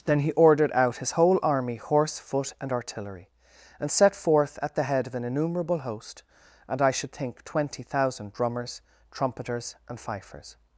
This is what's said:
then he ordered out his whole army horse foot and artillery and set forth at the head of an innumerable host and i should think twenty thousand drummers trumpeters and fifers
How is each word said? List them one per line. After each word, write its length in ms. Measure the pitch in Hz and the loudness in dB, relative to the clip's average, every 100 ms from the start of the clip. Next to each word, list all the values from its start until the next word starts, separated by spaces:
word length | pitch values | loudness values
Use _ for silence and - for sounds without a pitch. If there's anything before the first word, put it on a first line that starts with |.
then 140 | - 147 | 2 2
he 100 | 147 | 2
ordered 380 | 151 160 147 151 | 6 6 8 4
out 240 | - 127 - | 4 2 0
his 140 | - | -4
whole 280 | - 170 190 | 2 4 4
army 320 | 156 139 123 | 2 0 -2
horse 420 | 113 - 147 156 - | -8 0 2 2 -4
foot 360 | - 139 135 - | -4 -4 -4 -8
and 120 | 135 | -6
artillery 580 | 123 110 - 101 92 87 _ _ _ - _ | -4 -6 -10 -12 -14 -18 _ _ _ -20 _
and 120 | - | -2
set 240 | - 202 | 4 4
forth 420 | - - 151 143 - | 4 4 4 4 -4
at 140 | 147 | -4
the 80 | - | -2
head 240 | 135 135 123 | 0 0 -2
of 80 | |
an 80 | 123 | -4
innumerable 560 | 120 135 160 175 165 170 | -4 -2 -2 -4 -2 -4
host 440 | 127 110 - - _ _ _ _ - | -4 -8 -12 -20 _ _ _ _ -8
and 140 | 131 | 2
i 100 | 135 | 2
should 200 | - 139 | 2 -6
think 320 | - 131 - | -8 -8 -8
twenty 400 | - 160 147 - | -6 -4 -4 -8
thousand 500 | 120 139 135 - 104 | -4 0 0 -2 -12
drummers 480 | - 120 120 120 - _ _ _ | -4 -2 -2 -8 -14 _ _ _
trumpeters 640 | - 135 120 123 120 - - - | -4 -4 -4 -6 -6 -8 -14 -14
and 120 | 123 | -12
fifers 600 | - 104 - 73 - - _ | -8 -10 -10 -18 -18 -20 _